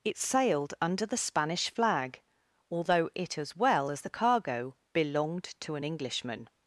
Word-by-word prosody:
It 215 - -2
sailed 240 - +2
under 185 +6 +1
the 245 +1 -1
Spanish 160 +2 +1
flag, 190 - +1 0.5
although 170 -1 +2
it 180 -4 -5
as 150 -1 -6
well 210 - +4
as 145 -2 -5
the - - -9
cargo 190 - +1 0.2
belonged 155 +2 0
to 155 - -6
an 145 - -6
Englishman. 125 -6 -5
165 Hz, 155 wpm, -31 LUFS, 145-190 Hz, 0.5 s, well